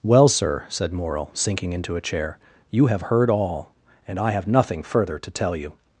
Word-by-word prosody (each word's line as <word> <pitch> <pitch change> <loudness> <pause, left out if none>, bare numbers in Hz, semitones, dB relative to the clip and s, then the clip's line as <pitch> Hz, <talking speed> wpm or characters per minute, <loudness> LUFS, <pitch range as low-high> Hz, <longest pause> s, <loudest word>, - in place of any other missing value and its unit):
"Well, 125 +6 +9
sir," - - +1
said - - -3
Morrel, 80 -4 -4
sinking 95 -4 -1
into 90 -1 -5
a 85 - -4
chair, - - -4 0.3
"you 135 +7 +5
have 100 -6 -1
heard 120 +3 +3
all, 95 -8 -1 0.4
and 95 0 -6
I 110 +1 +1
have 100 -1 -3
nothing 125 +3 +2
further - - -1
to - - -12
tell 85 - -2
you." 75 -1 -9
100 Hz, 200 wpm, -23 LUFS, 85-115 Hz, 0.4 s, Well